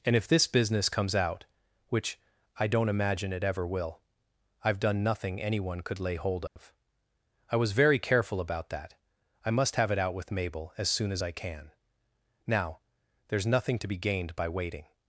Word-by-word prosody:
And 120 -1 +4
if 115 - +3
this 165 0 +7
business 110 -5 +3
comes 100 -3 0
out 90 -5 0 0.4
(which - - -1 0.4
I - - +1
don't 115 +1 +3
imagine 100 -2 0
it 90 0 -4
ever 95 -2 -1
will) 85 -3 -4 0.6
I've 110 -3 +2
done 105 -2 +1
nothing 100 -3 -1
anyone 100 -4 -2
could 95 - -6
lay 90 -2 -2
hold 90 +1 -3
of. - - -13 0.8
I - - +2
was 115 -3 +2
very 140 +3 +7
careful 115 -6 +2
about 85 -2 -5
that. - - -9 0.5
I 110 - +1
must 130 +3 +3
have 115 -4 +3
it 100 - +2
out 95 -1 0
with 95 -1 -9
Mabel 90 -4 -5
as 105 -5 0
soon 105 0 +2
as 95 -1 -2
I 90 -2 -3
can 80 -4 -9 0.7
now - - 0 0.5
there's 105 0 -1
nothing 125 +1 +2
to 105 - -7
be 100 -2 -4
gained 90 -3 -2
by 85 - -2
waiting!' 85 0 -5
100 Hz, 185 wpm, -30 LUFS, 90-110 Hz, 0.8 s, this